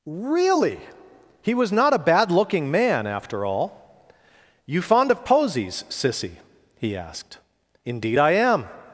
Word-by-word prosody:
Really! 350 - 0 0.6
He 220 - -1
was 245 -3 0
not 270 +7 +4
a 255 - +2
bad 175 +4 +3
looking 190 -5 +1
man, 230 - +1
after 100 0 -6
all. 100 0 -7 0.6
"You 165 +7 -2
fond 245 +7 +4
of 245 +1 -2
posies, 250 - 0
sissy?" - - -4 0.4
he 105 -3 -5
asked. 80 -3 -13 0.5
"Indeed 120 +1 -2
I 150 +2 +5
am!" 230 +6 +2
195 Hz, 135 wpm, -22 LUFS, -, 0.6 s, I